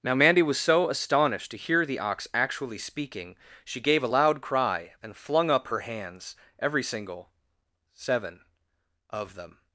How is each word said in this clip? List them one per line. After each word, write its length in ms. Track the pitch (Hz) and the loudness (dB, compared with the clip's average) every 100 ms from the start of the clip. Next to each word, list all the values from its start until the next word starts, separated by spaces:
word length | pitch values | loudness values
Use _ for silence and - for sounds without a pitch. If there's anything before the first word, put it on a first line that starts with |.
Now 120 | 131 | 0
Mandy 260 | 131 151 180 | 4 6 6
was 180 | 156 135 | 4 2
so 300 | - 165 175 | 4 4 2
astonished 600 | 139 - 147 147 101 - | -2 2 4 4 0 -8
to 60 | 107 | -12
hear 280 | - 165 | -2 0
the 140 | 156 131 | 0 -2
Ox 280 | 104 95 - | -4 -4 -4
actually 460 | 117 131 - 131 104 | -2 -2 -2 -8 -8
speaking, 560 | - - 143 101 90 - - - | -10 -10 -8 -10 -12 -16 -20 -20
she 160 | - 127 | -12 -4
gave 240 | 127 151 | 2 2
a 80 | 123 | 4
loud 320 | 127 151 151 | 4 4 2
cry 520 | - 131 123 87 85 _ | -2 0 0 -2 -6 _
and 140 | 110 98 | -18 -16
flung 340 | - 156 165 | 0 2 4
up 180 | 135 - | 2 0
her 140 | 110 | -6
hands, 560 | 117 110 92 90 - - _ _ | -4 -8 -10 -12 -18 -20 _ _
every 240 | 143 147 | -2 -2
single 480 | 123 113 98 87 - _ _ _ _ _ _ | -4 -6 -8 -12 -16 _ _ _ _ _ _
seven 480 | _ - 123 92 87 _ _ _ _ _ _ _ | _ 0 0 -2 -12 _ _ _ _ _ _ _
of 260 | 107 101 | -8 -8
them. 260 | 95 85 - _ | -12 -16 -18 _